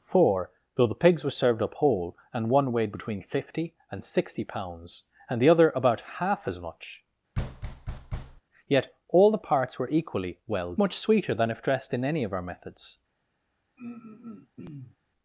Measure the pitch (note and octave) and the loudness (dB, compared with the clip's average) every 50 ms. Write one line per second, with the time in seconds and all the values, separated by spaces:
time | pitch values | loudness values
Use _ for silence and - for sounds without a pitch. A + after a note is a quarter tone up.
0 | _ _ - F#3+ E3+ A2+ G2 F#2 F2+ - _ _ _ _ _ - B2 G#2+ - _ | _ _ 4 6 6 6 4 0 -4 -8 _ _ _ _ _ 0 0 0 2 _
1 | - F3 F3+ D3 - C#3 - - C3+ B2 A#2 A2 G#2+ G2 - - D3+ C#3+ A#2 F#2 | 4 4 4 4 -2 -6 -4 0 0 0 2 2 -2 -4 -2 0 0 2 2 0
2 | F2 F2 - _ _ _ - A2+ A2 A2+ B2+ C#3+ C#3+ B2+ A#2 A#2 A2 G#2+ G2+ G2 | -4 -8 -10 _ _ _ -6 -6 -2 2 2 2 2 2 0 -2 -2 -2 -4 -8
3 | - - G#2+ G2 - _ - C#3 - - - D#3+ E3 E3+ _ _ _ _ - G2 | -8 -8 -8 -8 -8 _ -6 -6 -6 -6 -8 -8 -8 -8 _ _ _ _ -12 -6
4 | - - - F#3 F3+ - - - G#2+ - - G#2+ G2 F2+ E2+ E2 E2+ F2 - - | -6 -2 -2 -2 -2 -2 -6 -8 -8 -8 -8 -10 -8 -8 -12 -12 -10 -8 -8 -8
5 | _ _ _ _ - - C3 A2+ B2 D3+ E3+ E3 E3 D#3 - C3 A#2+ B2+ A2+ - | _ _ _ _ -8 -6 0 4 6 8 8 8 8 8 4 2 2 2 2 2
6 | - - - - F3 F#3+ G3+ - - G#2+ F2 F2+ F2 E2 - _ - - - - | -4 -16 -8 -4 -2 -2 -2 -2 -4 -8 -8 -6 -10 -12 -12 _ -18 -18 -18 -20
7 | _ _ _ _ _ _ _ - - - - - - - - - - - - - | _ _ _ _ _ _ _ -8 -8 -8 -10 -12 -12 -12 -12 -12 -12 -10 -12 -10
8 | - - - - - - - - _ _ _ _ _ _ C#3 C3 B2+ - _ _ | -10 -10 -10 -10 -10 -14 -20 -20 _ _ _ _ _ _ 2 2 2 0 _ _
9 | _ _ - F3 G3 G#3+ G#3+ - - - D#3 C3+ B2+ A#2+ - - C3 B2 C#3+ D#3+ | _ _ 4 6 6 6 4 0 -2 0 0 0 0 -2 -4 -6 -4 0 0 -2
10 | - - - G2+ F#2 F2+ E2+ _ _ - G#2+ F#2 F2 F2 F2 - G3+ F#3 - - | 0 0 -4 -4 -4 -4 -8 _ _ -4 -4 -2 -2 -4 0 0 0 0 0 -2
11 | - - A3 G#3+ - - A#2 G#2 A2+ A2+ A2+ - - D3 C3+ B2+ - - - A#2+ | 2 2 2 2 2 0 0 0 0 -2 -2 -4 -2 -2 -2 -2 -2 -4 -4 -2
12 | B2+ C#3 E3 D#3 A#2+ F#2+ G2 F#2 F2+ F2+ F2 _ - - - - - - - _ | -2 -2 -2 -2 -2 -2 -4 -6 -6 -8 -12 _ -14 -18 -14 -12 -14 -14 -14 _
13 | _ _ _ _ _ _ _ _ _ _ _ _ _ _ _ _ B3 A#2+ A#2+ A3+ | _ _ _ _ _ _ _ _ _ _ _ _ _ _ _ _ -16 -16 -14 -16
14 | - A2 G#2+ - - A#3 G#3 F3+ - _ _ - - D#3+ D3 C#3 B2+ G#2 _ _ | -18 -20 -20 -18 -18 -18 -18 -18 -20 _ _ -18 -16 -14 -14 -16 -16 -18 _ _
15 | _ _ _ _ | _ _ _ _